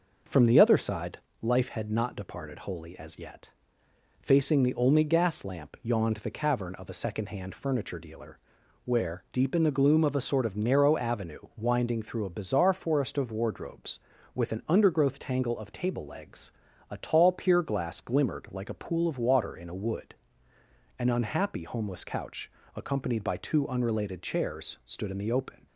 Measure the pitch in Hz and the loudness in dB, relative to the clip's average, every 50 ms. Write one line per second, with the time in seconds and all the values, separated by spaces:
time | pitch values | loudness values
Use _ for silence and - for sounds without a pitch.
0 | _ _ _ _ _ - - 139 120 117 117 147 208 - 214 131 - - 98 85 | _ _ _ _ _ 0 4 6 6 8 10 8 8 8 8 4 4 -2 -4 -4
1 | 85 90 - - _ _ _ _ - 113 123 127 127 - - 117 107 107 107 113 | -4 -6 -8 -12 _ _ _ _ -2 2 2 2 0 0 -4 -6 -4 0 0 0
2 | 117 123 - - 98 - - 87 78 76 76 - - 104 92 82 82 82 - - | 0 -2 -4 -10 -10 -8 -10 -10 -10 -10 -12 -10 -6 -6 -6 -6 -8 -10 -12 -12
3 | 80 82 - - 85 76 - - - - _ _ _ _ _ _ _ _ _ _ | -12 -12 -10 -10 -12 -12 -12 -18 -20 -20 _ _ _ _ _ _ _ _ _ _
4 | _ _ _ _ - - 135 143 135 - 156 139 127 127 127 120 123 131 151 156 | _ _ _ _ 2 4 4 4 6 4 4 4 4 2 2 2 4 4 6 4
5 | 156 147 165 165 175 175 - - - 98 92 85 76 - - - - 113 117 113 | 4 4 2 2 2 0 -2 -4 -6 -8 -8 -8 -10 -12 -16 -10 -2 0 0 2
6 | 110 113 110 - - 110 - - - 151 135 101 98 87 92 - 95 - 92 - | 2 0 0 -2 -4 -8 -6 -2 0 0 0 0 -2 -8 -8 -10 -8 -4 -4 -2
7 | - 113 - - 107 98 110 95 92 95 92 - - 135 131 120 - - - 82 | -2 -2 -4 -4 -6 -6 -6 -8 -8 -8 -10 -6 -4 -2 -2 -2 -2 -6 -10 -10
8 | 78 76 78 71 69 76 - _ _ _ _ _ _ _ _ _ _ 123 123 117 | -10 -12 -14 -14 -14 -16 -18 _ _ _ _ _ _ _ _ _ _ 0 0 0
9 | 95 82 85 87 _ _ - 127 131 131 - 170 160 156 135 135 135 143 151 156 | 0 0 -4 -8 _ _ 0 0 0 2 2 2 2 2 4 4 4 6 6 4
10 | 160 147 135 139 - - 147 135 120 110 92 104 107 120 131 143 143 143 151 - | 4 2 2 0 0 0 0 0 0 0 -2 0 2 4 4 6 6 4 4 2
11 | 120 117 120 107 95 82 76 - - - _ - 107 120 123 123 123 113 117 113 | 0 -2 -2 -2 -4 -8 -10 -12 -16 -16 _ -4 0 0 2 2 2 0 0 -2
12 | 110 - - 113 104 95 85 110 98 - 131 135 175 190 180 - - 170 156 147 | -4 -4 -4 -4 -4 -4 -4 -6 -4 0 2 4 4 2 2 0 -2 0 0 0
13 | 135 - - 147 131 110 110 110 117 113 101 - 85 67 67 - _ - - - | 0 0 -2 -4 -4 -2 -2 -2 -2 -2 -2 -4 -10 -10 -12 -10 _ -8 -8 -8
14 | _ _ _ - - - _ 123 120 - - - - - 160 208 214 185 156 160 | _ _ _ -20 -20 -8 _ -2 -2 -2 -2 -6 0 2 4 4 4 4 4 4
15 | 147 135 - - - - 127 127 127 123 120 95 107 104 - - - 185 156 98 | 2 2 0 -4 -6 -2 0 0 0 0 -2 -4 -6 -10 -8 -4 -4 -4 -4 -4
16 | 76 71 71 78 78 87 - - - - _ _ _ _ _ _ - _ 107 - | -8 -8 -10 -12 -14 -10 -10 -10 -10 -10 _ _ _ _ _ _ -14 _ -12 -12
17 | - - - 160 170 185 180 - - 185 175 175 160 - 107 95 85 85 - - | -4 2 4 6 6 6 4 2 2 4 4 4 2 0 -2 -2 -2 -2 -6 -8
18 | - - 120 143 143 101 76 71 - - - 95 95 - 107 _ - - 170 165 | -4 0 2 2 2 2 -2 -6 -10 -8 -8 -8 -8 -8 -10 _ -6 -4 -2 0
19 | 170 170 143 127 117 120 135 123 90 82 69 80 85 85 87 95 101 120 104 71 | 0 -2 -2 0 2 2 2 2 2 -2 -8 -10 -10 -8 -8 -4 -2 -2 -4 -4
20 | - _ - _ _ _ _ _ _ _ _ _ _ _ _ _ _ _ _ - | -8 _ -20 _ _ _ _ _ _ _ _ _ _ _ _ _ _ _ _ -2
21 | 123 123 120 120 117 104 - 160 196 196 - - 82 - - 117 107 101 92 - | 0 2 2 2 0 0 0 -2 -2 0 -2 -8 -6 -4 -4 -4 -4 -2 -4 -4
22 | - - - 95 73 58 - - - - _ _ _ - _ 110 - - 139 135 | -4 -4 -4 -6 -6 -6 -10 -12 -14 -14 _ _ _ -12 _ -12 -4 -4 -4 -2
23 | - 131 120 110 101 95 90 92 - - - 151 139 127 127 123 123 117 110 110 | 0 -2 -2 0 0 -2 -4 -4 -4 0 0 0 0 0 -2 -2 0 0 0 0
24 | 104 92 95 90 - - - 180 139 87 78 80 80 - - _ _ - - - | -2 -2 -6 -8 -8 -4 -2 -2 -2 -2 -4 -6 -8 -8 -8 _ _ -2 -2 -2
25 | 110 95 95 98 101 110 117 131 131 - - _ _ _ _ | -2 -4 -4 -4 -2 0 -2 -2 -2 -4 -18 _ _ _ _